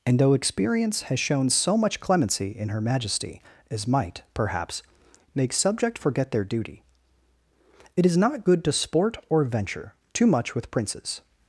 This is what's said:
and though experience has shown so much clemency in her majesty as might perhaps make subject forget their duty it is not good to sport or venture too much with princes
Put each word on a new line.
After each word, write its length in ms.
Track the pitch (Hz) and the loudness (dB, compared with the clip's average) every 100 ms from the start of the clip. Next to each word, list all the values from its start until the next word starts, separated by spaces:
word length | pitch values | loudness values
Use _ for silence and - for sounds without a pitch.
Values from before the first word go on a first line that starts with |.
and 140 | - 123 | 2 4
though 140 | 135 | 6
experience 680 | 135 - - 202 233 226 - | 4 0 -2 0 0 0 -4
has 160 | - - | -4 -4
shown 300 | - 143 131 | 0 0 2
so 280 | - - 220 | 0 2 2
much 220 | 214 - | 0 -2
clemency 560 | - 185 110 - 98 - | 0 2 2 -2 -4 -6
in 120 | 104 | -4
her 120 | 107 | -2
majesty 600 | 113 131 107 - 101 - - - _ | 0 -2 -2 -6 -6 -12 -20 -20 _
as 180 | 110 104 | -8 0
might 360 | 135 90 - _ | 0 -2 -10 _
perhaps 480 | - 104 92 85 - _ _ _ _ _ | -4 -2 -2 -6 -10 _ _ _ _ _
make 180 | 139 127 | -4 -2
subject 440 | - 190 220 233 233 | 0 0 0 -2 0
forget 340 | 156 127 131 | -2 0 0
their 120 | 113 | -2
duty 400 | 98 117 107 73 _ _ _ _ _ _ _ _ _ _ - | -2 -4 -6 -12 _ _ _ _ _ _ _ _ _ _ -4
it 100 | - | 2
is 120 | 180 170 | 4 4
not 280 | 220 285 | 2 2
good 200 | 185 175 | 2 2
to 80 | 160 | 2
sport 460 | - - 156 208 - _ | -2 0 0 0 -4 _
or 140 | 156 | 0
venture 500 | 135 113 98 - - _ _ | 2 -2 -2 -8 -12 _ _
too 140 | - 233 | 2 4
much 280 | 135 - - | 4 0 -6
with 160 | - | -4
princes 500 | 131 107 - - - _ _ | -4 -4 -8 -10 -12 _ _